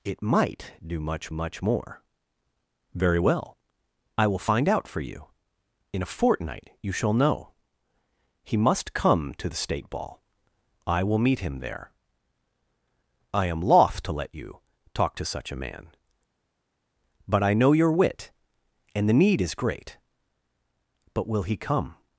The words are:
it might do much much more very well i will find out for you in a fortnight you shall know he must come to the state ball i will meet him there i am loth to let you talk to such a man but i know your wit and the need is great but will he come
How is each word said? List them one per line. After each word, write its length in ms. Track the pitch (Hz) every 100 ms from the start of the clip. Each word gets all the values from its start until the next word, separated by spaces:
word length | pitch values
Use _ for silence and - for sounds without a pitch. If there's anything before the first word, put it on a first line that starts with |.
it 180 | 101 -
might 520 | 104 180 190 - - -
do 140 | 82 85
much 320 | 78 80 -
much 320 | 80 82 -
more 420 | 98 117 - - _ _ _ _ _ _ _ _ _
very 260 | 90 90 85
well 380 | 92 165 - - _ _ _ _ _ -
i 100 | 107
will 200 | 95
find 240 | - 110 156
out 180 | 208 -
for 140 | -
you 280 | 65 64 - _ _ _ _ _ _
in 120 | 95
a 120 | 92
fortnight 540 | - 247 - - 113 - _
you 100 | 101
shall 220 | 92 107
know 380 | 113 147 - - _ _ _ _ _ _ _ _ _
he 140 | - 107
must 360 | 113 185 -
come 400 | - 190 95 71
to 140 | - 85
the 140 | -
state 260 | - 73 -
ball 340 | 73 - - _ _ _ _ _ _ -
i 160 | 87
will 140 | 95 107
meet 220 | 123 131
him 220 | 85 67
there 320 | 62 - - _ _ _ _ _ _ _ _ _ _ _ _ _ _
i 140 | 101 90
am 160 | 82
loth 400 | 92 175 107 -
to 100 | -
let 220 | 73 69
you 260 | 78 53 - _ _ _
talk 220 | - 85
to 100 | -
such 260 | 80 76 -
a 100 | 65
man 360 | 64 - 85 _ _ _ _ _ _ _ _ _ _ _ _ _ -
but 160 | 101
i 120 | 101
know 180 | 107 131
your 200 | 156 165
wit 400 | 160 175 - - _ _ _ _ _ _
and 140 | 104 104
the 120 | 120
need 200 | 202 165
is 140 | 87
great 440 | - 120 - - - _ _ _ _ _ _ _ _ _ _ _
but 140 | - 104
will 160 | 107
he 120 | 87 110
come 400 | - 143 69 - _